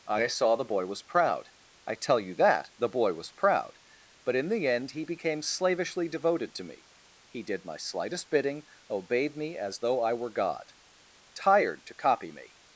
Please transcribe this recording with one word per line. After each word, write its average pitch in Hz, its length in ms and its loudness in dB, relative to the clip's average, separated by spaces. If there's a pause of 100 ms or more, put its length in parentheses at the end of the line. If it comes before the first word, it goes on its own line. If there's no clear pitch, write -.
I 107 200 2
saw 123 280 4
the 135 100 -4
boy 101 200 0
was 98 180 -8
proud. 135 460 0 (360)
I 113 100 -4
tell 123 240 2
you 92 160 -6
that, 139 420 4
the 120 120 0
boy 107 240 2
was 80 180 -10
proud; - 480 0 (440)
but 123 120 0
in 139 140 0
the 202 180 0
end 123 240 0
he 156 140 -8
became 160 380 -4
slavishly 180 640 0
devoted 156 480 0
to 95 80 -6
me: - 240 -14 (400)
he 117 160 -10
did 95 200 -4
my 80 140 -10
slightest 104 540 -6
bidding, 143 340 0 (240)
obeyed 123 480 0
me 156 180 -6
as 98 220 -6
though 123 240 0
I 113 140 2
were 120 160 -6
God, 98 420 -2 (600)
tired 156 500 4
to - 80 -18
copy 113 380 0
me. 67 240 -18 (200)